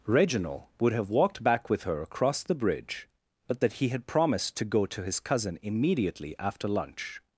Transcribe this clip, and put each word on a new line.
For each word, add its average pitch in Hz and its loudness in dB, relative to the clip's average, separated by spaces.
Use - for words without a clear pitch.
Reginald 107 2
would 117 4
have 107 -2
walked 127 2
back 120 2
with 104 0
her 78 -2
across 127 -2
the 185 0
bridge 90 -2
but 123 0
that 120 0
he 131 2
had 120 -4
promised 156 0
to - -4
go 104 2
to - -8
his 92 -4
cousin 107 -2
immediately 104 0
after 98 -4
lunch. 80 -6